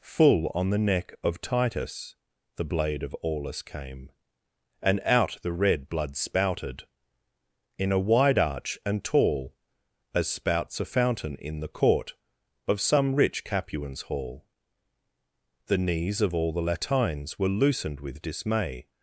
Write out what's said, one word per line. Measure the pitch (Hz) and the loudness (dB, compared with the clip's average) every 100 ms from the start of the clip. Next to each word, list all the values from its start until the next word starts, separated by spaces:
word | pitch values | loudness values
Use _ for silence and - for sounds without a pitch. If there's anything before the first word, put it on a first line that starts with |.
Full | - - 151 95 80 | -12 6 6 6 2
on | 90 95 | 0 0
the | 104 | 2
neck | 104 92 - - | 2 2 -2 -4
of | 87 82 | -4 -4
Titus | - 123 123 76 64 - - - _ _ _ | -2 0 0 -2 -6 -10 -16 -20 _ _ _
The | - | -8
blade | 78 82 78 73 | -2 0 0 -2
of | 71 71 | -6 -4
Aulus | 80 78 69 - | -4 -2 -6 -10
came: | - 76 67 65 65 _ _ _ _ _ _ _ | -10 -10 -10 -12 -14 _ _ _ _ _ _ _
And | 95 101 | 0 2
out | - 123 92 - | 2 2 2 -2
the | 87 | -4
red | 85 98 78 67 | 2 2 2 -2
blood | 80 73 | -4 -4
spouted,' | 67 - 92 95 87 67 64 - _ _ _ _ _ _ _ _ - | -6 -2 0 0 -2 -6 -10 -18 _ _ _ _ _ _ _ _ -4
In | 98 | 2
a | 95 | 2
wide | 98 117 139 117 | 4 4 6 4
arch | 78 67 - - | 2 0 -8 -6
and | 104 101 | -4 -4
tall. | - 147 104 71 65 _ _ _ _ _ _ | 0 2 4 2 -6 _ _ _ _ _ _
As | 90 82 | -2 -2
spouts | - - 85 - - | -4 0 0 -2 -6
a | |
fountain | 98 127 123 117 78 69 | -2 2 2 0 -6 -8
in | 73 78 | -8 -6
the | 76 | -8
court | - 131 78 - - _ _ _ _ - | 2 4 4 -2 -18 _ _ _ _ -4
Of | 104 | -2
some | - 147 135 | 2 2 2
rich | 135 110 - | 2 2 0
Capuan's | - 98 - 76 71 67 | -4 -4 -4 -6 -6 -10
hall. | - 71 64 65 _ _ _ _ _ _ _ _ _ _ _ _ - | -6 -6 -6 -10 _ _ _ _ _ _ _ _ _ _ _ _ -2
The | 95 | 0
knees | 90 82 87 101 | 2 0 -2 0
of | 101 | 0
all | 87 82 | 0 0
the | 82 | 0
Latines | 85 85 - 135 104 73 76 - | -2 -2 0 0 0 -2 -8 -2
"Were | 95 | -2
loosened | 98 143 - 80 69 | 2 2 2 -6 -6
with | 69 65 | -8 -6
dismay. | 80 - 107 110 82 64 - _ | -8 -6 -2 -2 -2 -6 -14 _